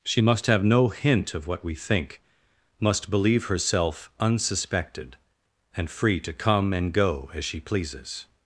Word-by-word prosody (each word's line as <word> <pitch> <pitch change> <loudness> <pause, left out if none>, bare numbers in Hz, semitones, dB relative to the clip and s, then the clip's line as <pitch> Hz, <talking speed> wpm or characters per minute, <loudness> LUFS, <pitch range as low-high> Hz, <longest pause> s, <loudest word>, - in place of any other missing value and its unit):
She 120 - +2
must 115 0 +3
have 110 -5 +4
no 120 +4 +5
hint 110 -1 +1
of 80 -4 -7
what 90 +1 -6
we 85 -2 -6
think, - - -3 0.6
must 105 -1 0
believe 110 +3 +3
herself 85 -4 -1
unsuspected, 110 0 -1 0.6
and 80 -3 -4
free 105 -7 +1
to 85 - -8
come 100 +1 +1
and 90 -1 -2
go 80 -8 0
as - - -5
she 80 - -5
pleases." 85 -2 -6
100 Hz, 155 wpm, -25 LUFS, 85-110 Hz, 0.6 s, no